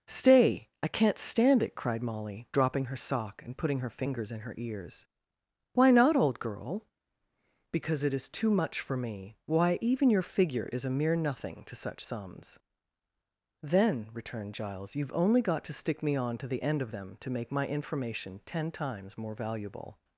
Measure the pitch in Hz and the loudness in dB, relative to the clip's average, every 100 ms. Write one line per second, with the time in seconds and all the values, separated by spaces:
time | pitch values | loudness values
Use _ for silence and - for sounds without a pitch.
0 | - - 262 262 170 98 - _ - - | -10 4 8 10 8 2 -8 _ -6 2
1 | 214 - - - 247 262 110 - 127 113 | 2 2 -2 2 6 4 2 -2 -2 -2
2 | 117 110 107 101 120 139 131 139 127 131 | -2 -4 -6 -8 -2 2 2 2 -4 -6
3 | - 131 107 - 85 127 160 135 120 - | -4 -4 -4 -10 -14 -6 -2 -2 -4 -4
4 | 135 120 107 110 113 - 120 104 87 - | -4 -4 -6 -8 -10 -8 -6 -6 -10 -14
5 | - _ _ _ _ _ _ - 262 240 | -18 _ _ _ _ _ _ 4 8 8
6 | 254 302 147 120 113 101 107 202 _ _ | 6 4 2 0 -6 -6 -6 -8 _ _
7 | _ _ _ _ _ _ _ 165 - 151 | _ _ _ _ _ _ _ -4 -2 0
8 | 143 135 - - 220 202 160 - - 131 | 0 -2 -4 -2 2 2 0 -6 -6 -4
9 | 120 101 95 - - 160 175 175 226 262 | -4 -6 -12 -16 0 4 4 2 0 4
10 | 269 202 180 - 175 123 - 123 131 135 | 6 4 2 0 2 0 -2 -4 -2 0
11 | 156 165 156 123 92 - - - 120 - | 2 2 0 -4 -8 -10 -14 -8 -8 -8
12 | - 113 95 - - - _ _ _ _ | -8 -8 -8 -14 -16 -20 _ _ _ _
13 | _ _ _ _ _ _ 147 175 220 131 | _ _ _ _ _ _ 0 4 4 0
14 | 107 117 - 117 104 104 107 95 98 143 | -6 -10 -8 -8 -6 -6 -6 -6 -6 -6
15 | 139 - 185 247 214 160 - 147 - 156 | -4 2 4 4 2 -2 -4 -6 -4 -2
16 | 151 139 120 117 127 127 139 151 120 104 | 0 0 -2 -4 -4 -2 0 -2 -2 -6
17 | 95 - 127 123 117 139 139 147 - 147 | -10 -10 -6 -4 -2 -4 -2 -4 -4 -4
18 | 120 110 - 95 - 170 160 - 143 104 | -4 -6 -10 -12 -8 -4 -4 -4 -6 -6
19 | 98 - 110 107 110 113 101 - - - | -10 -10 -8 -6 -6 -4 -6 -10 -14 -16
20 | _ | _